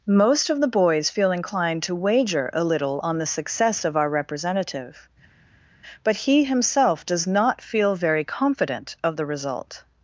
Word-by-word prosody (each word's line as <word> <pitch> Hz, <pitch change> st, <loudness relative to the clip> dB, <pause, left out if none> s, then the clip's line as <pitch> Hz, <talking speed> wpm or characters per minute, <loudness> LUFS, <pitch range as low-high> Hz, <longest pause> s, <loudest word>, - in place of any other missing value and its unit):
Most 210 Hz, -, +4 dB
of 300 Hz, -2 st, 0 dB
the 295 Hz, -, +3 dB
boys 175 Hz, -, +2 dB
feel 195 Hz, -3 st, +1 dB
inclined 175 Hz, -2 st, -2 dB
to 180 Hz, 0 st, -2 dB
wager 195 Hz, -, +1 dB
a 160 Hz, -, 0 dB
little 145 Hz, -4 st, -1 dB
on 165 Hz, -1 st, -2 dB
the 160 Hz, -, -3 dB
success 200 Hz, +7 st, -1 dB
of 160 Hz, -2 st, -2 dB
our 150 Hz, -1 st, +2 dB
representative, 150 Hz, -1 st, -5 dB, 1.0 s
but 220 Hz, -1 st, +1 dB
he 280 Hz, +7 st, +3 dB
himself 260 Hz, -, +2 dB
does 175 Hz, 0 st, -1 dB
not 205 Hz, +7 st, +2 dB
feel 205 Hz, -3 st, 0 dB
very 160 Hz, -4 st, 0 dB
confident 155 Hz, -, -2 dB
of 165 Hz, -1 st, -1 dB
the 155 Hz, -1 st, -3 dB
result. 140 Hz, -3 st, -7 dB
175 Hz, 160 wpm, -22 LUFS, 155-215 Hz, 1.0 s, Most